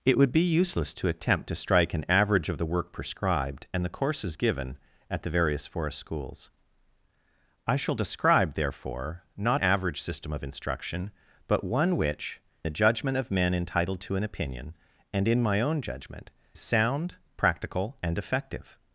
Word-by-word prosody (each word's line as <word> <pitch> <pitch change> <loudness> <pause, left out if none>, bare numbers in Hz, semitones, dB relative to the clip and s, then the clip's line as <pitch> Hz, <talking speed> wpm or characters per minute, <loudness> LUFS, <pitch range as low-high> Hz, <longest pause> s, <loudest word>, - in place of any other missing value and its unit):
It 130 0 +5
would 140 -2 +6
be 165 +3 +4
useless 165 - +3
to - - -1
attempt - - +1
to - - -3
strike 85 -2 +4
an 80 -3 -2
average 100 -2 +4
of - - -2
the 85 - -1
work 85 +1 -2
prescribed 70 -4 -2
and 90 0 -1
the 90 - -7
courses 135 - 0
given 70 -2 -1 0.3
at - - -3
the - - -5
various 80 -3 +1
forest - - -2
schools. 75 -5 -8 1.2
I - - +3
shall - - 0
describe, - - +3
therefore, 65 +7 -5
not 115 +5 +1
average 95 -4 +2
system 75 - -2
of 75 - -6
instruction 90 +7 -5 0.4
but - - +2
one 160 +9 +2
which, 75 - -2 0.2
the 80 - -2
judgment 110 - +2
of 130 -5 -2
men 90 -2 +2
entitled 90 +1 -1
to 95 - -3
an 100 - -1
opinion, 75 - -7 0.4
and 100 -1 +1
in 115 +2 +3
my 105 -3 +2
own 150 +4 0
judgment, 115 - -10 0.3
sound, 130 +10 +3 0.2
practical, 100 +9 0
and 85 -1 -2
effective. - - -4
90 Hz, 165 wpm, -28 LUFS, 80-120 Hz, 1.2 s, would